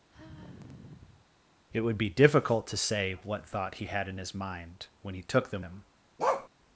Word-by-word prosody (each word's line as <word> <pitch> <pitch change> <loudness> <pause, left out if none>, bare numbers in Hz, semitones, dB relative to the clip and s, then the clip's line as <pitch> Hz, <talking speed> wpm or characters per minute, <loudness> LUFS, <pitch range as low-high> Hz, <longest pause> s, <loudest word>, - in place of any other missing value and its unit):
It 115 - 0
would 115 -2 0
be 110 -2 0
difficult 130 -3 +6
to 110 - -5
say 100 -3 +1
what 105 +1 -6
thought 95 -3 -5
he 105 - -8
had 100 0 -3
in 95 - -9
his 95 +1 -8
mind 90 -2 -9 0.2
when 100 -2 -9
he 90 - -11
took 130 +7 +1
them 100 -3 -7
him. 95 +2 -14
100 Hz, 160 wpm, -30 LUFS, 95-110 Hz, 0.2 s, difficult